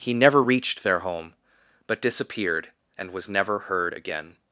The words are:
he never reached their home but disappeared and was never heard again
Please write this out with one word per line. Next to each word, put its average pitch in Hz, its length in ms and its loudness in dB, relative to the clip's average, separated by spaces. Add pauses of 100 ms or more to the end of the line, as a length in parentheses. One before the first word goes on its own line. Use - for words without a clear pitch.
he 120 140 0
never 139 260 8
reached 127 420 2
their 92 180 2
home 85 340 -8 (520)
but - 160 -4
disappeared 101 680 -2 (280)
and 92 140 -12
was 92 160 -10
never 101 320 0
heard 90 340 -4
again 80 440 -10 (160)